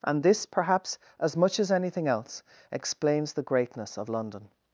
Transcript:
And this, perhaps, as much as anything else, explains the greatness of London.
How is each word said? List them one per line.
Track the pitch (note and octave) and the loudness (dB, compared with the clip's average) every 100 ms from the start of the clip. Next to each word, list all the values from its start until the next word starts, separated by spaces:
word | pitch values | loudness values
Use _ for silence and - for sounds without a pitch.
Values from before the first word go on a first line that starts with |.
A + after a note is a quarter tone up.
And | - D3 | 0 2
this, | E3 G#3 - | 4 4 0
perhaps, | - E3+ - - - - - | -2 2 0 0 -12 -14 -2
as | D#3 D3+ | -2 2
much | F#3 F#3+ | 2 2
as | F#3+ | 2
anything | F#3 F3+ F3+ D#3 | 2 0 -2 0
else, | A2+ B2 - _ - - | 0 -2 -16 _ -20 -10
explains | B2+ - - D3+ D3 D3+ | -8 -8 -2 0 2 0
the | - | -6
greatness | C3 C3 B2 - G#2 - | 0 0 0 -6 -10 -10
of | G#2+ | -4
London. | A2+ A2 G#2 G#2 _ _ | -4 -4 -10 -18 _ _